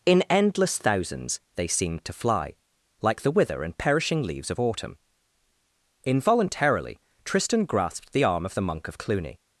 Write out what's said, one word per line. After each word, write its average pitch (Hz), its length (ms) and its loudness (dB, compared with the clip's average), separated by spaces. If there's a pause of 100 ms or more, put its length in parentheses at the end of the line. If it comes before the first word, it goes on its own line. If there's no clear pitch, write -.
In 180 240 6
endless 190 500 2
thousands 82 600 -2 (160)
they 87 120 -2
seemed 82 380 -2
to - 80 -8
fly, 87 400 -2 (480)
like 110 200 0
the 139 100 2
wither 143 300 2
and 82 160 -6
perishing 156 460 0
leaves 73 260 -6
of 90 100 -4
autumn. - 380 -4 (1040)
Involuntarily 135 920 2 (260)
Tristan 208 420 0
grasped - 460 -2
the 139 120 2
arm 87 220 2
of 95 100 -8
the 107 60 0
Monk 82 260 -4
of 85 100 -10
Cluny. 90 420 -4 (200)